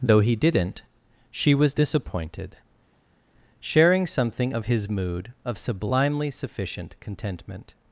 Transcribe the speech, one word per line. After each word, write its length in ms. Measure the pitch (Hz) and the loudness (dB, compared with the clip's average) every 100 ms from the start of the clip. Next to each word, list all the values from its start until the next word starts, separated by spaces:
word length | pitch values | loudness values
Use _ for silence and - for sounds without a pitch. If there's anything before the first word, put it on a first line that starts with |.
Though 180 | 113 107 | 6 6
he 160 | 107 | 4
didn't, 460 | 113 160 135 87 - _ _ _ _ _ | 2 2 2 -2 -6 _ _ _ _ _
she 220 | - 131 | -2 2
was 200 | 139 147 | 4 4
disappointed, 840 | 143 147 147 - 90 80 - 87 - _ _ _ _ _ _ _ _ _ _ | 2 0 0 -2 -6 -6 -8 -12 -14 _ _ _ _ _ _ _ _ _ _
sharing 460 | - 156 165 185 180 | 0 4 6 4 0
something 460 | - 117 - 127 | 0 -2 0 -2
of 160 | 117 110 | -2 0
his 240 | 117 101 | 0 0
mood 440 | 101 92 87 95 - | -2 -2 -4 -8 -10
of 140 | 123 110 | -8 -4
sublimely 760 | - 98 104 127 143 147 147 | -4 -4 -2 0 0 -2 -4
sufficient 640 | - 131 - 92 - 85 - | -6 -8 -6 -6 -6 -12 -12
contentment. 760 | - 98 104 90 - 95 - _ _ | -10 -6 -6 -6 -10 -14 -16 _ _